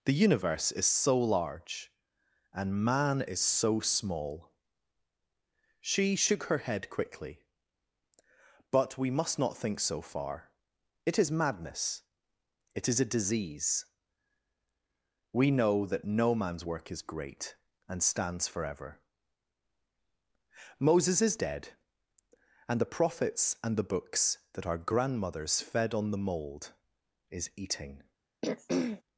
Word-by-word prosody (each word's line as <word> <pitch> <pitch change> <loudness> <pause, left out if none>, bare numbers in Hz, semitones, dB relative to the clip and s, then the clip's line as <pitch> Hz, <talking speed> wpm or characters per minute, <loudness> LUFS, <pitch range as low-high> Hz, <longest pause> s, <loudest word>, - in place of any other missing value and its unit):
The 135 - +4
universe 140 - +4
is - - +3
so 130 - +5
large, 120 -3 -1 0.6
and 100 +2 -3
man 135 +3 +2
is 95 -7 -4
so 110 +3 +4
small" 80 -7 -1 1.3
She 195 0 +2
shook 205 +3 +3
her 165 - +1
head 105 -8 -5
quickly. - - -7 1.3
"But 130 0 +2
we 130 -1 -1
must 160 +5 0
not 130 -4 0
think 110 -4 -4
so - - 0
far; - - -9 0.5
it - - +1
is - - +5
madness, 145 - -2 0.7
it - - -2
is 125 - +4
a 135 - +1
disease. 100 - 0 1.5
We 130 +4 +4
know 105 -6 +3
that 95 - -4
no 115 +3 +3
man's 85 -6 -4
work 85 -1 -7
is - - -9
great, 70 0 -9 0.3
and 90 -1 -7
stands 90 +1 +2
forever. 75 -5 -8 1.8
Moses 175 +6 +5
is 220 -2 +4
dead, - - -5 1.0
and - - 0
the - - -1
prophets 460 0 +1
and 115 -1 -2
the 105 -3 -1
books - - +2 0.2
that 95 0 -9
our 85 0 -1
grandmothers 105 -5 0
fed 115 0 -1
on 105 0 -1
the 100 -1 -3
mould 75 -6 -6 0.6
is 90 -1 -5
eating. 75 -7 -6
110 Hz, 120 wpm, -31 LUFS, 90-135 Hz, 1.8 s, so